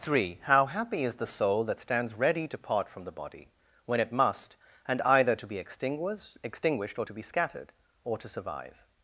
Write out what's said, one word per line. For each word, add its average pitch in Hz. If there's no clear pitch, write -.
Three, 104
How 139
happy 190
is 120
the 113
soul 104
that 104
stands 120
ready 160
to 131
part 104
from 92
the 90
body 76
when 117
it 113
must, 120
and 127
either 127
to 107
be 101
extinguished 151
extinguished 117
or 113
to -
be 107
scattered, -
or 113
to 110
survive! 76